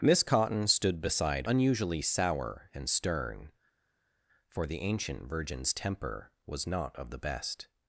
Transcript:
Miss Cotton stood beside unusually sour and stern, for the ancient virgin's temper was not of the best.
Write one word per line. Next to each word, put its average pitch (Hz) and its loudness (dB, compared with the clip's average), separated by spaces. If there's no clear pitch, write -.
Miss 170 6
Cotton 110 2
stood 92 2
beside 76 0
unusually 113 2
sour 71 -2
and 69 -6
stern, 71 -2
for 85 -2
the 80 -4
ancient 73 -2
virgin's 73 -2
temper 62 -6
was 73 -6
not 85 -2
of 64 -10
the 64 -8
best. - -6